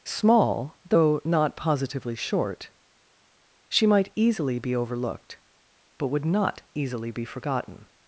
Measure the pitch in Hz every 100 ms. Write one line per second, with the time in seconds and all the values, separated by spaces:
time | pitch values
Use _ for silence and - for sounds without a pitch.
0 | - - 214 233 120 - 139 - - 170
1 | 156 151 165 165 151 - 160 143 131 139
2 | 120 117 - 196 104 95 - _ _ _
3 | _ _ _ _ _ _ _ - 214 202
4 | 196 - 226 214 139 123 123 123 117 120
5 | 120 - _ - _ _ _ _ _ _
6 | 131 143 151 196 202 - _ 147 135 120
7 | 117 113 151 131 147 131 - 90 98 _